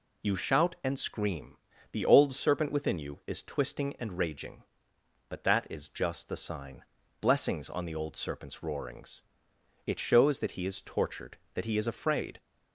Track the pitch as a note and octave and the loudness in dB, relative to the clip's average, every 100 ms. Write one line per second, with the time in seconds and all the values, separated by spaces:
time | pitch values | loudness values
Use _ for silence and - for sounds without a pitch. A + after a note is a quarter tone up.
0 | _ _ - G2 - C#3 D3 - C3+ C#3 | _ _ 0 0 2 2 2 0 -4 -2
1 | - - G#2 E2 B1+ - _ _ - G#2+ | -4 -2 0 -2 -8 -20 _ _ -8 -2
2 | - B2+ C#3+ C3 - D3 D3+ C#3+ - F2+ | 8 10 8 2 2 2 0 0 0 -2
3 | C#2+ C#2+ - - - - C3 - C#3 - | -4 -8 -6 -6 -4 -2 -2 -2 -6 -4
4 | A2+ F2+ E2+ D2 A#1 G#1 _ _ _ _ | -6 -2 -2 -2 -12 -14 _ _ _ _
5 | _ _ _ F2+ F#2+ A2 - D#2+ D2 - | _ _ _ -4 2 2 0 -10 -10 -2
6 | F2 E2+ - E2+ - D2 C#2 B1+ - _ | -2 -2 -8 -6 -6 -8 -8 -16 -20 _
7 | _ _ A2 C#3+ - E2 - F2 F2 D#2 | _ _ 2 2 2 -2 -4 -6 -4 -4
8 | D#2 - - - C#2+ - D#2+ C#2+ B1 A1+ | -6 -6 -6 -6 -10 -8 -6 -4 -6 -12
9 | - - _ _ _ _ _ _ - - | -14 -16 _ _ _ _ _ _ -6 -4
10 | - A#2+ C#3+ C#3+ G#2 - F2+ - - - | 6 6 6 2 -4 -2 -4 -4 -4 0
11 | F#2 - A#1+ - _ - A2 G#2+ G#2+ - | 0 -2 -12 -16 _ -6 0 0 0 -2
12 | - C#3+ C2 - _ _ _ | -2 0 -4 -10 _ _ _